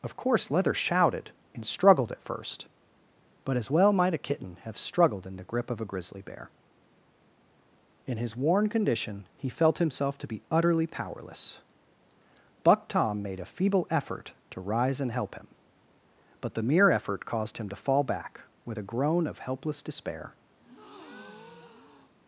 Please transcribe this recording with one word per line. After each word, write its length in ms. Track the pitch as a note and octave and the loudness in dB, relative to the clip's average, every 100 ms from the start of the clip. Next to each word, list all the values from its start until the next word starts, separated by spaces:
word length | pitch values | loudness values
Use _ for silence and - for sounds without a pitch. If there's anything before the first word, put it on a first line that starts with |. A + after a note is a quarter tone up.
Of 120 | - | -10
course 360 | - C4 C4 - | -4 2 2 2
Leather 220 | D3+ F3 | 2 2
shouted 580 | - - F3 D#3+ F2+ - - _ | 0 0 4 4 2 -8 -20 _
and 120 | - | -8
struggled 460 | A2 - G3 D#3 A#2+ | -6 4 8 8 4
at 120 | - | -6
first, 440 | - - - - - _ _ _ _ _ _ _ | -6 -8 -6 -12 -14 _ _ _ _ _ _ _
but 120 | - B2+ | -2 -2
as 120 | A2 | 2
well 240 | D3+ G3+ | 4 4
might 200 | G3 F3+ | 4 2
a 80 | E3+ | 0
kitten 360 | - C#3+ F#2+ F2+ | -4 -6 -6 -10
have 160 | A#2 G#2+ | -12 -8
struggled 500 | - - E3 G2+ F#2+ | -4 4 4 4 -6
in 80 | |
the 80 | F#2+ | -10
grip 260 | F#2+ A#2+ - | -4 -4 -2
of 100 | A2+ | -4
a 60 | |
grizzly 360 | G#2 F#2+ E2+ G2 | -2 -4 -6 -10
bear. 300 | - - - _ _ _ _ _ _ _ _ _ _ _ _ _ _ _ - | -12 -12 -14 _ _ _ _ _ _ _ _ _ _ _ _ _ _ _ -6
In 100 | A2+ | -4
his 180 | A#2 | -4
worn 320 | A#2 C#3+ F#3+ G#3+ | 0 2 4 2
condition 600 | A3 F3+ A#2 - G2+ G2 _ | 2 2 0 -2 -8 -12 _
he 120 | C3 | -8
felt 280 | - D#3+ D#3 | 4 4 4
himself 400 | E3 - C#3 C#3 | 0 2 -2 -2
to 80 | - | -8
be 160 | A2 _ | -8 _
utterly 380 | D#3+ E3+ E3 D#3+ | 2 4 2 0
powerless. 760 | - F#2+ - - - - - _ _ _ _ _ _ _ _ _ _ | -4 -6 -8 -10 -10 -10 -12 _ _ _ _ _ _ _ _ _ _
Buck 240 | D#3+ G#3 - | 6 6 4
Tom 340 | G3 A#2 G#2 | 0 0 0
made 180 | G2+ F#2+ | -4 -6
a 60 | F2 | -10
feeble 400 | - F#3+ F#3+ D#3+ | -2 2 2 2
effort 440 | D#3 - - - - _ | -2 -2 -10 -10 -20 _
to 100 | - | -10
rise 380 | F#2 A2+ C3 C3+ | -2 0 0 0
and 100 | B2+ | -2
help 240 | A#2+ G2+ | -4 -6
him, 140 | - - - _ _ _ _ _ _ _ _ | -8 -18 -20 _ _ _ _ _ _ _ _
but 140 | A#2 | -6
the 80 | - | -2
mere 280 | A2 E3 G3+ | 2 6 6
effort 360 | A2 - G2 - | 4 0 -6 -4
caused 320 | A#2 A2 - | -4 -4 -6
him 100 | G#2 | -8
to 80 | G2 | -6
fall 280 | - C3+ | 0 0
back 380 | C3 F#2 - - - _ | 0 -4 -6 -18 -20 _
with 140 | - A2 | -10 -8
a 120 | G2 | -6
groan 380 | A#2 D3 E3+ D3+ | -2 0 0 -2
of 120 | - | -6
helpless 440 | - C3 D#3 C#3+ | -8 -6 -6 -6
despair. 540 | - - - D#2+ - - _ _ _ - - G4+ D#4 G#3 G#3 G#3+ - - - - C#4+ C#4+ _ _ | -8 -6 -6 -8 -12 -16 _ _ _ -20 -20 -20 -18 -18 -18 -18 -20 -20 -20 -20 -20 -20 _ _